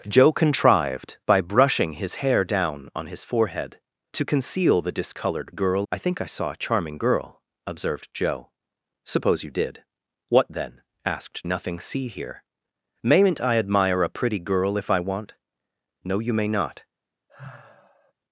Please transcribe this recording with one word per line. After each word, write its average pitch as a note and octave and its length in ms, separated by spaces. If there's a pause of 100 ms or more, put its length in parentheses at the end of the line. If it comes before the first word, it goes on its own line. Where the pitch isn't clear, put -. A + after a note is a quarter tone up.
Joe B2+ 240
contrived, G#2 840 (100)
by G2 140
brushing G2 520
his F2+ 220
hair B2+ 280
down E2 520
on D#2+ 100
his E2+ 180
forehead, F#2+ 540 (360)
to D3 120
conceal C#3 560
the D#2 100
discolored E2+ 640
girl. F#2+ 420
"I F#2 60
think F3+ 240
I - 60
saw - 240
a - 60
charming D#2+ 420
girl," A2+ 420 (240)
observed E2 480
Joe. D2 380 (520)
"Suppose G2+ 400
you D#2 60
did C#2+ 340 (460)
what B2+ 220
then?" C#2 320 (200)
asked - 440
Nothing F2 340
see C3+ 280
here, C#2+ 360 (580)
mayn't F3 380
I A#2+ 160
admire G2 460
a E2+ 120
pretty A2 240
girl F#2+ 380
if G2+ 140
I F#2 100
want?" F#2+ 340 (720)
"No, F#2 140
you A2+ 160
may G#2+ 140
not. G2+ 360 (1500)